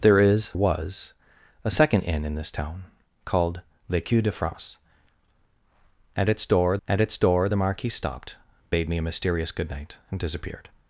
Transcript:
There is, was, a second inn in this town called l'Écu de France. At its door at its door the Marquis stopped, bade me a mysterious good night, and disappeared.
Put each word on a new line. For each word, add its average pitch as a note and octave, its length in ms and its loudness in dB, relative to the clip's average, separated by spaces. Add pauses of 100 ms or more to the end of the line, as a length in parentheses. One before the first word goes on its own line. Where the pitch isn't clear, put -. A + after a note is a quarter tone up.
There G#2 180 8
is, G2+ 340 4
was, F2+ 600 -2 (500)
a A2 60 0
second - 320 4
inn D2+ 220 -2
in D2+ 100 -4
this D#2 160 -6
town E2 340 -8 (400)
called F2 380 0 (260)
l'Écu G#2+ 340 0
de G#2+ 80 0
France. - 460 -8 (1400)
At F#2+ 140 2
its - 160 0
door F2+ 420 2
at G2+ 140 0
its G#2+ 160 0
door F2+ 320 4
the G2+ 80 -2
Marquis G2 340 -2
stopped, - 460 -8 (340)
bade E2 200 0
me E2+ 80 0
a E2 40 0
mysterious E2 500 -2
good D#2+ 180 -6
night, C#2+ 280 -12 (120)
and F#2+ 100 -6
disappeared. - 500 -8 (200)